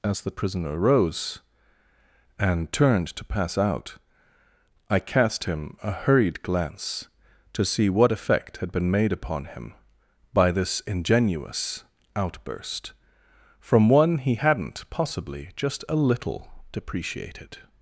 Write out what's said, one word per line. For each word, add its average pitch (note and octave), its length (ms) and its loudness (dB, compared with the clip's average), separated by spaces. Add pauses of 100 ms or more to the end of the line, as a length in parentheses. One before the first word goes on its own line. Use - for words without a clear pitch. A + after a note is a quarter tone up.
As G#2 180 -2
the G2 100 -4
prisoner F2 460 -2
rose G2 640 2 (960)
and F2 320 2
turned A2+ 380 2
to - 140 -12
pass - 340 -4
out, G2 400 -2 (920)
I G2 100 2
cast - 460 0
him D#2 400 -6
a G#2 80 -4
hurried A2+ 500 0
glance - 680 -4 (460)
to G2+ 120 0
see G#2 240 2
what A2 220 4
effect - 460 -2
had F#2 140 -6
been F2+ 180 0
made G2+ 220 2
upon D2 340 -6
him - 280 -14 (600)
by F2+ 180 6
this F2+ 300 -2
ingenuous F#2 1040 -2 (320)
outburst - 800 -8 (680)
from A2 300 6
one D#3 300 6
he B2+ 160 0
hadn't C3 560 -2
possibly F2+ 680 -6
just - 340 -4
a D#3+ 60 0
little B2 520 0 (240)
depreciated. - 880 -8 (240)